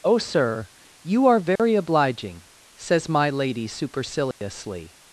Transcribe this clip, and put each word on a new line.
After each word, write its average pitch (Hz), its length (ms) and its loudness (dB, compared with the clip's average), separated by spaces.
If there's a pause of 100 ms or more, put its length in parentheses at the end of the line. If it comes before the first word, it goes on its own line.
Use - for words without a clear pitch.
"Oh, 214 140 4
sir, 117 520 0 (340)
you 233 240 2
are 233 140 6
very 196 340 2
obliging," 139 680 0 (280)
says - 360 -2
my 147 200 2
lady 131 380 -2
superciliously. 107 1300 -8 (160)